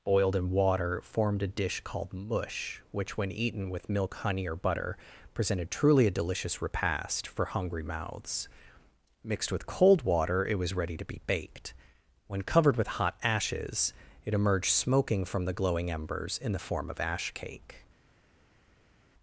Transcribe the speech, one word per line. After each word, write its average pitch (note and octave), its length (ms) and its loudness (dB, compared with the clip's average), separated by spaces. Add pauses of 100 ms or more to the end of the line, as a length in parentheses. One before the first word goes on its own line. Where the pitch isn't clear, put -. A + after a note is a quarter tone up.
Boiled G2 320 4
in F#2 140 0
water F#2 540 2
formed G#2 400 0
a G2 40 0
dish F#2+ 340 -2
called F2+ 300 -6
mush, G2 720 -6 (100)
which G2 260 -4
when G2 140 0
eaten G#2 380 -2
with F#2 200 -6
milk, G2+ 260 0
honey F#2+ 320 -2
or E2+ 80 -2
butter, F#2 420 -2 (360)
presented G2 360 0
truly C#3+ 380 6
a G2 40 4
delicious F2+ 500 -2
repast - 640 -2
for - 180 -2
hungry F2 380 -4
mouths. - 680 -6 (760)
Mixed A2 280 -4
with F2+ 160 -4
cold F#3+ 340 6
water, F2+ 440 2
it G#2 120 0
was F2+ 160 -2
ready E2+ 240 -2
to - 80 -8
be - 220 -8
baked. - 480 -6 (540)
When G2 160 -4
covered D3+ 340 4
with G#2+ 100 2
hot - 340 0
ashes, - 720 0 (320)
it G#2 100 0
emerged G2+ 380 2
smoking A#2+ 540 2
from F#2 200 -2
the F2+ 80 -2
glowing F2 360 2
embers E2 480 -4
in A#2 160 -2
the F#2 60 -2
form D2+ 300 -4
of - 100 -6
Ash E2 320 -4
Cake. - 520 -12 (1400)